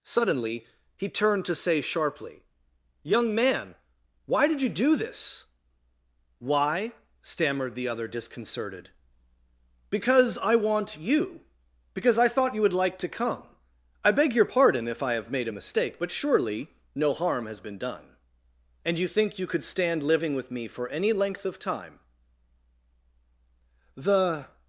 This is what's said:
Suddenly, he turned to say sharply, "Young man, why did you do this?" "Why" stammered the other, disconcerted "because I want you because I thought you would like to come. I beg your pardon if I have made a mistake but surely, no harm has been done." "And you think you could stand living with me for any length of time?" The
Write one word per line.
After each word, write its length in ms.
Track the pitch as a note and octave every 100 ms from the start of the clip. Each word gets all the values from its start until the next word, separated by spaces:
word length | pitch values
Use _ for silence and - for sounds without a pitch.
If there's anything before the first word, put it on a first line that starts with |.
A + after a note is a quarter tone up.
Suddenly, 600 | - - A3 C#3 A2+ A#2 _ _ _ _
he 120 | G3
turned 360 | - G#3+ G3+
to 100 | F#3
say 260 | E3 F3+ D#3
sharply, 640 | C3 E3+ D3+ - G2+ D2+ _ _ _ _ _ _
"Young 300 | C#3+ A3+ A#3
man, 420 | G#3+ B3+ E3 G2 - _ _ _ _
why 220 | - F#3+ D4+
did 140 | D4
you 80 | C4
do 260 | D3+ C#4
this?" 500 | C#4+ G#2 - - - - _ _ _ _ _ _ _ _ _
"Why" 540 | B2 C#3+ C#3+ E3+ A3+ - _ _
stammered 540 | - - D3+ C#3 C3
the 120 | A2+ B2
other, 200 | A#2 A2+
disconcerted 840 | A#2 G#2+ - G#2+ - G#2 F#2+ - _ _ _ _ _ _ _ _ _ _
"because 480 | G#3 A#3 C4 B3 F#3
I 180 | G3
want 420 | A#3 G#3 G#3+ G3+ D#3
you 440 | E3 D4 - - _ _ _ _ _
because 240 | - A#3+ A3
I 120 | A#3+
thought 260 | B3 C4
you 60 | G#3+
would 120 | G#3
like 240 | F3+ F#3 F#3
to 100 | F3
come. 360 | - A#3+ B2+ - _ _ _ _ _
I 80 | G3+
beg 220 | G#3+ D4+
your 120 | A#3
pardon 420 | G3 B3 C4 C3+ A#2
if 160 | A2+
I 100 | C3
have 160 | A#2 A2
made 200 | C3 A2+
a 40 |
mistake 460 | G#2 - A3 C#3+ -
but 140 | F3
surely, 580 | - D4 A#3 A#2 G#2+ D3 _ _
no 180 | C#3 D3
harm 340 | C3 F3 C3 A2
has 140 | G#2
been 180 | G#2+ G2+
done." 380 | B2 F2 C#2+ _ _ _ _ _ _ _ E3
"And 120 | E3+
you 100 | F3+
think 300 | G#3 G#3+ -
you 80 | F#3
could 180 | E3
stand 380 | - - E3+ E3
living 300 | C#3+ D#3+ D#3+
with 160 | C3+ -
me 180 | B2 A2+
for 200 | - B2
any 240 | D3+ G3+
length 320 | G3+ G3 F#3+
of 160 | F#3+ F3+
time?" 400 | G3 C3 E2+ - _ _ _ _ _ _ _ _ _ _ _ _ _ _ _ _ _ _ _ -
The 540 | D3+ G3 F#3 D#3 - _